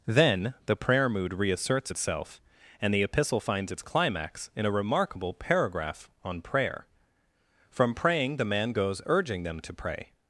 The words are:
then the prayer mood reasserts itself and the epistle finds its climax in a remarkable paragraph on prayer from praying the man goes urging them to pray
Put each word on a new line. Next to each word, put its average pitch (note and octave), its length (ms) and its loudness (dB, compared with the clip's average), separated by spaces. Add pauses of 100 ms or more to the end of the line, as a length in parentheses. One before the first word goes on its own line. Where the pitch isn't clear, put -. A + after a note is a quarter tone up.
then A2+ 500 4 (100)
the - 100 4
prayer C3 340 4
mood F#2+ 240 0
reasserts G2 580 0
itself - 540 -6 (400)
and G#2 120 2
the G2+ 100 4
epistle B2 380 0
finds G2 300 -2
its F#2 120 -8
climax G#2+ 720 -2
in G#2+ 100 -2
a G#2+ 60 2
remarkable G2+ 640 0
paragraph F2+ 800 -2 (120)
on F2+ 200 -6
prayer - 440 -4 (840)
from A#2+ 240 2
praying D3+ 420 2
the C3 80 0
man G#2 280 0
goes G2 320 0
urging C#3+ 380 0
them D#2+ 180 -4
to - 120 -12
pray - 380 -8 (180)